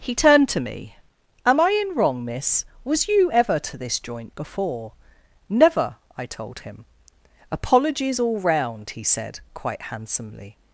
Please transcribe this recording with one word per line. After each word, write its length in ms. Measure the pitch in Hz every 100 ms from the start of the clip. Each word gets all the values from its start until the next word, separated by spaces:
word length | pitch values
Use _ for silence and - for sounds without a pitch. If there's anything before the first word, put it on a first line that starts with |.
He 120 | -
turned 340 | 240 311 294 277
to 100 | 160
me. 360 | 117 104 107 - _ _ _ _
'Am 140 | 240 285
I 100 | 349
in 260 | 415 403
wrong, 300 | 320 165 127
miss? 400 | 120 123 - - - -
Was 240 | 254 311 -
you 240 | 415 359
ever 280 | 233 233 156
to 160 | - -
this 240 | 123 -
joint 340 | - 117 117
before?' 600 | - 151 - 190 120 110 _ - _ _ _ _
'Never,' 480 | 220 320 240 120 - _ -
I 100 | 123
told 340 | - 113 110
him. 260 | - 107 - _ _ _ _ _ _
'Apologies 640 | 214 - 254 302 277 269 247
all 220 | 233 220
round,' 520 | 180 156 123 113 107
he 120 | -
said, 380 | 107 - 110 107 -
quite 280 | - 127 107
handsomely. 760 | - 110 110 - 110 110 101 - _